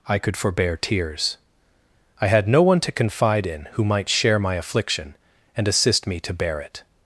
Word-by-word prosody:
I 105 -1 0
could 100 -1 -4
forbear 90 -4 -1
tears. 85 -5 -2 0.8
I - - +1
had 110 -2 +4
no 140 +8 +6
one 185 0 +5
to - - -2
confide 105 -3 0
in 75 -2 -10
who 115 - -1
might 105 -2 -1
share 110 -3 +4
my 95 -2 -2
affliction, 85 - -3 0.4
and - - -2
assist - - +3
me 90 -3 -5
to 100 - -7
bear 85 -3 -4
it. 70 - -14
100 Hz, 185 wpm, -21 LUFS, 90-110 Hz, 0.8 s, no